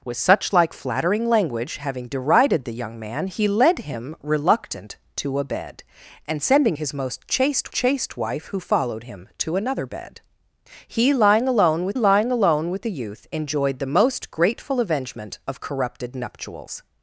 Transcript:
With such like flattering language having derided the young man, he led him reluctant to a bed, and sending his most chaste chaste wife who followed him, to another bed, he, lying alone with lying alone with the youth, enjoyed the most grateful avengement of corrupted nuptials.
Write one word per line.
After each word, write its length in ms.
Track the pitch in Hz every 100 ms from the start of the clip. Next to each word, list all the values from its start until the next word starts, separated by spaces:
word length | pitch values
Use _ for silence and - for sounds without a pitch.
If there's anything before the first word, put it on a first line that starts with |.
With 140 | - 120
such 340 | - 202 -
like 220 | 185 165
flattering 560 | - 131 120 160 214 233
language 480 | 226 165 117 123 -
having 300 | 143 127 123
derided 580 | 135 127 185 269 165
the 140 | 123 113
young 180 | 113 113
man, 300 | 107 127 185
he 200 | - 208
led 320 | 202 285 311
him 360 | 151 117 127 160
reluctant 720 | 147 151 151 220 - 95 101 - _ -
to 200 | 143 135
a 60 |
bed, 400 | 139 107 78 - _ - - - -
and 140 | 151
sending 340 | - 285 254
his 200 | 147 151
most 360 | 143 131 - -
chaste 440 | - 277 269 -
chaste 460 | - 247 277 - -
wife 300 | 110 135 -
who 140 | 196
followed 440 | - 196 123 110
him, 240 | 120 98 92 _
to 180 | - 180
another 300 | 226 233 135
bed, 340 | 90 - - _ _ _ _ _ - -
he, 260 | - 247
lying 360 | 269 208 214 262
alone 360 | 240 170 160
with 120 | 180
lying 380 | 247 208 202 233
alone 380 | 247 190 151 165
with 120 | 190
the 100 | 226
youth, 380 | 165 110 104 _
enjoyed 480 | 156 147 147 139 131
the 80 | 135
most 420 | 156 247 - -
grateful 520 | - 175 233 - 254
avengement 580 | 196 147 131 120 107 - -
of 140 | 131
corrupted 560 | - 135 123 _ 123 131
nuptials. 680 | 123 - - 82 64 - _ _